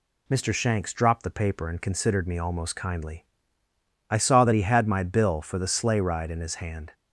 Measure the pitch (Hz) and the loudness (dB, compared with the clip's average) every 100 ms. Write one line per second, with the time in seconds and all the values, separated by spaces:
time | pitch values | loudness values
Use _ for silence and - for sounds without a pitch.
0 | _ _ _ 131 - 104 123 110 - - | _ _ _ -2 0 -2 0 -2 -4 2
1 | 120 117 92 - 104 - 82 85 - 92 | 2 2 -4 -2 -2 -2 -6 -4 -4 -2
2 | 117 98 90 85 85 85 82 - 92 87 | 0 0 -2 -4 -4 -4 -6 -6 -6 -6
3 | 78 78 _ _ _ _ _ _ _ _ | -6 -12 _ _ _ _ _ _ _ _
4 | _ 107 - 127 120 113 95 120 107 95 | _ 0 6 6 6 4 4 2 4 0
5 | 92 113 107 78 - 95 92 - 117 107 | 0 2 2 0 -4 -6 -2 -2 0 2
6 | 92 82 80 82 82 - 82 80 80 _ | 0 -2 -4 -6 -6 -8 -8 -10 -14 _
7 | _ | _